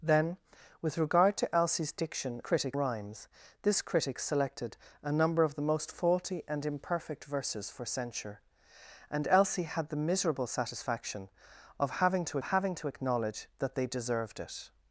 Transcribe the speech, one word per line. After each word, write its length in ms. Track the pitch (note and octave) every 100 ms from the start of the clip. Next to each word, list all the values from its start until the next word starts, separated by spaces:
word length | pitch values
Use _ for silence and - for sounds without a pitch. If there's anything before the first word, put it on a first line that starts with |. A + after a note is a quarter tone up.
Then, 340 | D#3+ D#3 D#3+ F3+ _ - - -
with 160 | D#3+ E3
regard 400 | D#3 E3+ F#3+ -
to 180 | -
Elsie's 360 | E3+ E3+ - D#3
diction 500 | - D#3+ - C3+ A#2+
critic 360 | - E3+ C3+ C#3+
rhymes, 520 | C#3 A2 G#2 G#2+ - - - _
this 200 | G#3 G#3
critic 360 | - E3+ C#3+ -
selected 580 | - C#3+ C#3 - A#2 - - -
a 100 | D3
number 300 | D3+ D#3+ E3
of 120 | D#3
the 80 | C#3
most 280 | D3 D#3 -
faulty 520 | - F3 F3+ - F3+ -
and 160 | D3+
imperfect 600 | D3 C#3+ - F3 - D3+
verses 460 | - C#3+ - G#2+ G2
for 140 | -
censure, 560 | A#2+ - A#2+ - G#2 G#2+ _ _ _ - - - -
and 160 | D3 D3
Elsie 360 | F#3 G3 -
had 260 | E3 - D3+
the 80 | D3
miserable 500 | D3+ F#3+ F3+ C3+ B2
satisfaction 840 | - A#2+ A#2+ - A#2 - G2+ G2 _ - - - -
of 120 | C#3
having 340 | - F3+ F#3
to 140 | E3 C#3+
having 320 | - F#3+ F#3+
to 140 | F3 D3
acknowledge 600 | - C3 B2 G#2+ G#2+ - _
that 160 | C3+ -
they 100 | B2+
deserved 540 | B2+ A#2 A#2 A2+ -
it. 320 | E2+ - - _ _